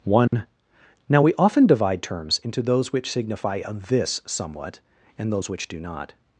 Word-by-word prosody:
One, 120 +2 +2 0.6
Now 145 0 +6
we 155 +3 +6
often 210 +9 +6
divide 95 - +3
terms 80 -3 -2
into 120 +1 -4
those 125 +1 0
which 130 -1 -2
signify 110 -4 -4
a 105 - -10
'this 105 +5 -1
somewhat' 75 -2 -7 0.4
and 110 +1 -4
those 100 -2 -3
which 95 -2 -7
do 85 - -10
not. 85 0 -11
110 Hz, 170 wpm, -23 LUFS, 95-125 Hz, 0.6 s, Now